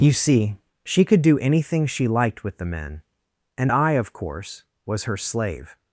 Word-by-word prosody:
You 145 0 +7
see, 115 -7 +2 0.3
she 190 0 +3
could 210 -4 +5
do 155 -2 +6
anything 155 +4 +1
she 130 -2 -1
liked 115 -1 0
with 100 -3 -8
the 90 - -9
men, 80 -2 -9 0.5
and 130 +1 0
I, 150 0 +3
of 105 -6 -4
course, - - -11 0.2
was 105 +1 -4
her 100 - -3
slave. 105 0 -5
120 Hz, 180 wpm, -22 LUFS, 105-150 Hz, 0.5 s, You